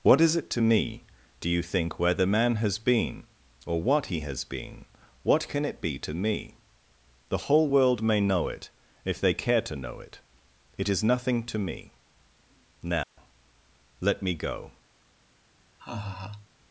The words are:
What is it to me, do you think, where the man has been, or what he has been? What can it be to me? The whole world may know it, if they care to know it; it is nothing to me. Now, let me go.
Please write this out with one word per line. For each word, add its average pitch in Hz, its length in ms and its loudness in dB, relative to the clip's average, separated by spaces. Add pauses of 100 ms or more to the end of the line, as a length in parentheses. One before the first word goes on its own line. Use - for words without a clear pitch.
What 131 180 8
is 165 140 4
it 165 160 -4
to 117 100 0
me, 85 420 2 (380)
do 87 80 -2
you 87 120 2
think, 82 380 -2
where 87 140 2
the 92 120 2
man 113 300 2
has 107 220 -2
been, 82 460 0 (420)
or 85 160 -2
what 135 240 0
he 82 160 -4
has 71 240 -8
been? 55 400 -10 (380)
What 151 260 2
can 143 160 -2
it 110 160 -6
be 76 180 -2
to 78 140 -6
me? 92 420 -4 (720)
The - 220 -4
whole 156 180 6
world 131 360 4
may 110 180 2
know 95 280 2
it, 55 220 -10 (340)
if 92 160 -2
they 92 140 4
care 120 280 0
to - 140 -8
know 62 240 -8
it; - 200 -16 (580)
it 95 100 0
is 95 140 0
nothing 123 440 2
to 110 120 -6
me. 90 380 -6 (880)
Now, 85 380 -4 (760)
let 98 220 0
me 92 140 -2
go. 62 380 -6 (2000)